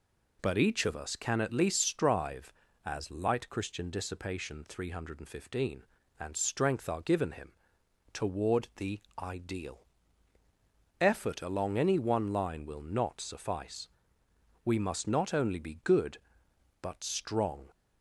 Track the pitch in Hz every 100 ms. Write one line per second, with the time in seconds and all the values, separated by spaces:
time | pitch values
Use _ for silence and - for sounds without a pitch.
0 | _ _ _ _ 98 92 190 220 90 73
1 | 71 - - 117 107 117 190 - - -
2 | 156 104 71 65 - _ _ _ - 73
3 | - 73 98 120 - - - - 87 95
4 | - 92 98 92 - 76 76 - 90 85
5 | 80 76 76 71 - 120 127 67 - _
6 | _ _ 78 - - - 135 127 - 82
7 | - 170 104 76 69 _ _ _ _ _
8 | _ - 107 92 107 117 117 - 98 101
9 | _ - 92 92 90 95 71 65 _ _
10 | _ _ _ _ _ _ _ _ _ _
11 | - - 101 - 87 98 101 101 170 190
12 | 117 117 104 101 92 78 73 73 76 110
13 | 104 - - - - 82 65 - - _
14 | _ _ _ _ _ _ - 113 98 87
15 | - 127 190 156 117 90 80 78 - 180
16 | 71 - _ _ _ _ _ _ 92 85
17 | - - - 107 98 71 65 _ _ _